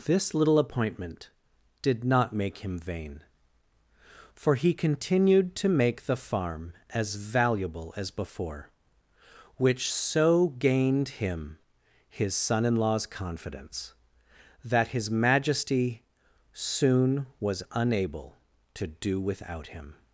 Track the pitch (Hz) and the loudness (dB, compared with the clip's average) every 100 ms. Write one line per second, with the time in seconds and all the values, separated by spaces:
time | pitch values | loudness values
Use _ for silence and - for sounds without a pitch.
0 | - 185 - 160 156 151 131 - 110 - | 2 0 0 2 4 4 2 -2 -2 -4
1 | 87 - - _ _ _ _ _ 139 113 | -12 -12 -20 _ _ _ _ _ -2 0
2 | 123 131 120 107 98 - 98 90 85 82 | 2 2 2 0 -2 -4 -8 -6 -6 -8
3 | 78 71 _ _ _ _ _ _ _ _ | -8 -14 _ _ _ _ _ _ _ _
4 | - - - - - 131 175 160 160 147 | -20 -20 -20 -2 0 2 2 2 0 -2
5 | - 185 190 190 185 - 196 165 120 120 | 0 2 6 4 2 -2 2 4 2 0
6 | - 123 - 104 87 80 82 - _ 113 | -4 -4 -2 -4 -4 -8 -12 -16 _ -4
7 | 107 101 104 120 120 107 92 82 82 - | -4 -6 -4 0 2 0 -4 -6 -10 -10
8 | 95 - 95 - 85 73 - _ _ _ | -8 -6 -8 -6 -8 -8 -16 _ _ _
9 | _ _ _ - - - 127 127 - - | _ _ _ -20 -20 0 2 2 -4 -4
10 | - 156 160 170 180 127 135 131 131 139 | -2 4 4 6 2 2 2 4 4 2
11 | 135 - 98 85 76 78 _ _ _ _ | 0 -4 -4 -4 -8 -14 _ _ _ _
12 | _ - 101 - - 110 120 113 110 110 | _ -4 -2 -2 0 2 2 2 2 0
13 | - - 90 85 - 67 69 - - _ | -4 -8 -8 -8 -10 -14 -12 -12 -12 _
14 | _ _ _ - - _ 117 117 113 127 | _ _ _ -20 -20 _ 0 2 2 -2
15 | 104 113 120 139 139 139 - 131 123 117 | -2 2 4 4 2 -2 0 0 0 -4
16 | _ _ _ _ _ - - - 135 127 | _ _ _ _ _ -8 -4 2 4 4
17 | 127 139 135 _ 101 92 - 120 120 107 | 4 0 -4 _ -2 -2 -4 -2 0 2
18 | 90 73 62 _ _ _ _ - 90 78 | 0 -4 -14 _ _ _ _ -8 -8 -4
19 | 101 95 95 95 - 82 73 80 73 76 | -2 0 -2 -4 -8 -10 -10 -14 -16 -18
20 | _ | _